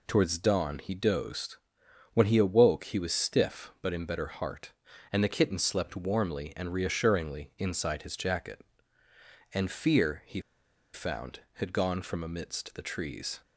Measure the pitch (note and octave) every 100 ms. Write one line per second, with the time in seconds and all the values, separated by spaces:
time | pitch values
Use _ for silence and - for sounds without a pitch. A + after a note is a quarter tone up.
0 | - G#2 F2 E2+ G#2+ G2 D2+ C#2+ - F#2
1 | A2 F2+ A1+ - - - _ _ _ -
2 | - - G#2+ A2 G2 G#2+ A#2+ D#2 - G2+
3 | F2 - - C3 G2 - - _ F#2 F2
4 | E2+ E2 D2+ - D#2 - - _ _ -
5 | - G2+ G2+ - D#3+ F#2+ - F#2+ E2+ F#2+
6 | F2+ A2 F#2+ C#2+ D2 - F2+ F#2 F#2 -
7 | A#2 F#2+ D#2+ D2 D2+ _ F#2+ E2+ E2 D2+
8 | E2+ - F#2+ F2+ - - - _ _ _
9 | _ - - - _ G2 F#2 - D#3+ D3
10 | D#2 D2+ - F#2 - _ _ _ _ -
11 | F2+ C2 B1 - _ - F#2 G2+ F#2 F2+
12 | - F2 E2 E2+ - - - - - -
13 | D#2 - - - _